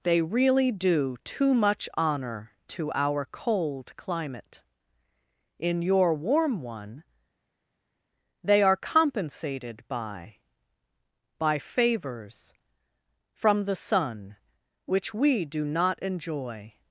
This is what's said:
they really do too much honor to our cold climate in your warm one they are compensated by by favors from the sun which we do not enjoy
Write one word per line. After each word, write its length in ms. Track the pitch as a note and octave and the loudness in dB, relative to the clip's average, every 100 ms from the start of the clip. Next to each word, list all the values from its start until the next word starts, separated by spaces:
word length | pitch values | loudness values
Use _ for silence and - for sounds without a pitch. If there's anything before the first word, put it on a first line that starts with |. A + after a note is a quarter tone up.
they 180 | F3 E3+ | 2 2
really 480 | E3 A3+ C4 C4 C4 | 2 2 4 4 2
do 440 | G3 F#3 E3 C3+ B2 | 2 2 2 2 -4
too 300 | - - C4+ | -8 0 2
much 340 | B3 G#3 G#3 - | 4 2 0 -4
honor 580 | - D#3+ C#3+ B2+ A2 G#2+ _ - | 0 0 0 -4 -6 -10 _ -10
to 220 | - D3+ | -6 -4
our 340 | - C#3+ D3 C3+ | 0 0 0 -4
cold 640 | - - G#3 D#3+ C3+ B2 - | -4 -2 0 0 -4 -12 -12
climate 640 | - E3 D3+ A#2+ _ - _ _ _ _ _ _ _ _ _ _ | -6 -4 -4 -8 _ -20 _ _ _ _ _ _ _ _ _ _
in 240 | F3 F3 | -2 0
your 320 | F3 F#3+ F3+ | 2 4 4
warm 480 | D3+ E3 D4+ D#4+ G#3 | 2 0 2 2 -2
one 400 | B2 A2+ G#2 B2+ - _ _ _ _ _ _ _ _ _ _ _ _ _ | -4 -8 -10 -12 -16 _ _ _ _ _ _ _ _ _ _ _ _ _
they 220 | F3 G#3 | 2 6
are 120 | G3 F#3+ | 6 4
compensated 1080 | - D#4+ D#4 A3+ D#3 - D3+ C3+ A#2+ A2+ - | 2 2 2 0 -4 -4 -6 -4 -8 -12 -6
by 500 | B2 G#2+ G2 F2 - _ _ _ _ _ _ _ _ _ _ | -4 -4 -8 -12 -18 _ _ _ _ _ _ _ _ _ _
by 220 | D#3 D3+ | 0 0
favors 920 | - - A#3+ A3+ C#3+ A#2+ G#2 - - _ _ _ _ _ _ _ _ | -2 0 2 0 -4 -8 -10 -14 -18 _ _ _ _ _ _ _ _
from 340 | _ A3 G#3 G3+ | _ 2 2 0
the 100 | F#3+ | -4
sun 600 | - G3+ C#3 G#2+ G2 G#2+ _ _ _ _ - | 0 0 0 -6 -12 -18 _ _ _ _ -2
which 280 | F#3+ - | -2 -2
we 320 | G#3+ D4 B3 D3+ | 0 2 2 -2
do 180 | D3+ | -4
not 380 | D3 D#3+ F#3 - | -2 2 0 0
enjoy 720 | G3 F3+ E3+ D3+ B2 A2 G#2+ _ _ | -4 -4 -4 -6 -6 -10 -14 _ _